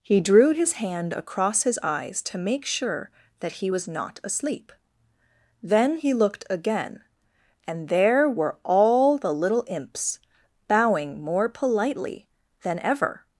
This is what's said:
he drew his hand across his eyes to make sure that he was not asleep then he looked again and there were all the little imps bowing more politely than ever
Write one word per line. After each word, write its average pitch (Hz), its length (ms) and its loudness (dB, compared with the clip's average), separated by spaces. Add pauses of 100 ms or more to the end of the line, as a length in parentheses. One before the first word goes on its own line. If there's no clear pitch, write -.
he 202 180 4
drew 208 340 8
his 330 200 0
hand 175 400 -6
across - 500 -2
his 240 200 -2
eyes 151 400 -6
to - 140 -10
make 226 280 -4
sure - 460 -6 (280)
that 170 140 -8
he 190 180 -4
was 185 180 -4
not 156 380 -10
asleep - 480 -8 (880)
then 233 340 2
he 285 180 0
looked 214 360 0
again 185 520 -4 (640)
and 165 220 -8
there 233 420 4
were 160 340 -2
all 240 540 4
the 180 160 -2
little 196 340 0
imps - 520 -8 (480)
bowing 165 540 2
more 180 260 -2
politely 233 800 -2 (340)
than 170 180 -4
ever - 460 -2 (140)